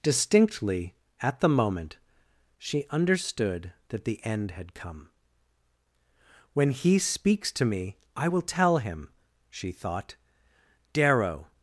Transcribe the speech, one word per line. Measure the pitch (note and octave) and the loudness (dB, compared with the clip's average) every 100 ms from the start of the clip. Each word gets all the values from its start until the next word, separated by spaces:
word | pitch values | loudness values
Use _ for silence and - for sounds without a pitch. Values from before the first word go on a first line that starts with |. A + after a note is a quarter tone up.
Distinctly, | D#3 C3+ - G#3 G#3+ - G#2 F#2 F2+ _ _ _ | 0 0 4 6 6 2 -4 -4 -6 _ _ _
at | B2+ - | -4 0
the | E3+ | 2
moment, | C#3 G#2+ F2+ D#2+ - _ _ _ _ _ _ | 4 2 0 -8 -16 _ _ _ _ _ _
she | - D3 C#3 | -6 -6 -2
understood | D3+ F3 F#3 - - G#2 F2+ F2 _ _ | -2 2 0 -2 -2 -2 -2 -10 _ _
that | G#2+ | -8
the | - G#2+ | -6 -6
end | A2+ G#2+ G2+ | -6 -4 -6
had | F2+ F2 | -8 -14
come. | - F2+ D#2 D2+ _ _ _ _ _ _ _ _ _ _ _ _ _ _ | -14 -14 -14 -18 _ _ _ _ _ _ _ _ _ _ _ _ _ _
"When | C#3+ C#3+ | 0 0
he | B2+ F3 F#3+ | 2 4 4
speaks | - - G3 G#3 - | 2 0 0 0 -2
to | - | -2
me | A#2+ G2 F#2 - _ | 0 0 -6 -12 _
I | - | -4
will | D#3+ F3 | -2 0
tell | E3 F3 F3+ E3 | -2 2 2 2
him!" | G#2 D#2+ D2+ _ _ _ _ | -2 -8 -14 _ _ _ _
she | - F#2 | -10 -8
thought... | - G2 F2+ - - _ _ _ _ _ _ _ | -6 -6 -6 -8 -20 _ _ _ _ _ _ _
Darrow | D3+ C#3+ C3 F#2+ D2+ D2+ _ | 2 4 4 2 -4 -14 _